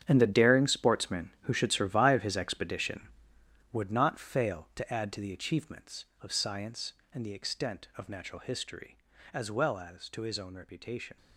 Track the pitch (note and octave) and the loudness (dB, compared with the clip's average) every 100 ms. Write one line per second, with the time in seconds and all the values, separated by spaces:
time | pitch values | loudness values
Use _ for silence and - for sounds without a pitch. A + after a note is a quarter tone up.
0 | - C3+ A2+ G2 A#2 C3 C#3 - B2 A2 | 6 6 8 8 8 8 6 4 4 2
1 | - F2+ E2 - - A#2 A2+ - G2+ G#2+ | 0 -6 -8 -8 -4 0 0 0 2 4
2 | C3 C3 G#2 F#2 F2 - F#2 F#2 - - | 6 4 0 -4 -4 -6 -6 -4 -6 -8
3 | - - - - _ _ _ A2+ G2 A2+ | -14 -20 -20 -20 _ _ _ -6 -2 2
4 | D3 - - C#3 A2 E2+ - - - A#2 | 2 0 -4 -2 0 -4 -10 -10 -6 -4
5 | G#2 G#2 G2+ F#2 - D#3+ - - - - | -6 -6 -8 -8 -2 -2 -4 -18 -14 -16
6 | - _ G2 - A2 G2+ G#2 A#2 - _ | -16 _ -6 -4 -4 -6 -8 -8 -12 _
7 | _ C3+ A2 G2 - - C3+ F#2+ - - | _ -10 -8 -8 -8 -4 -6 -6 -14 -14
8 | G#2 G2 - - - B2+ - - - _ | -12 -10 -10 -12 -8 -8 -8 -12 -16 _
9 | _ _ - C#3+ G#2+ G#2+ D3+ G2+ F2 F2+ | _ _ -12 -8 -4 0 0 0 -10 -14
10 | - - A2+ G2+ F#2 F#2 F2 F2+ - A#2+ | -12 -8 -6 -6 -8 -14 -14 -14 -10 -10
11 | - - _ | -10 -18 _